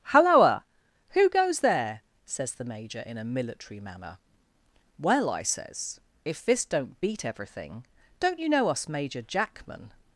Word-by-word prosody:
"Halloa! 315 +5 +7 0.4
who 390 +1 +5
goes 370 -4 +2
there?" 110 - +1 0.2
says 130 -3 -5
the 125 - -11
Major 110 -2 -10
in 115 0 -12
a 110 - -9
military 120 -3 -7
manner. 95 -4 -14 0.8
"Well!" - - +3
I - - -5
says, - - -4 0.3
"if 160 0 -7
this 240 +1 +3
don't 135 - -4
beat 200 -3 -4
everything! 110 +2 -10 0.3
Don't 360 -2 0
you 325 -1 -3
know 275 -6 +4
us - - -2
Major 140 -4 -6
Jackman?" 195 - -6
135 Hz, 150 wpm, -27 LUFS, -, 0.8 s, Halloa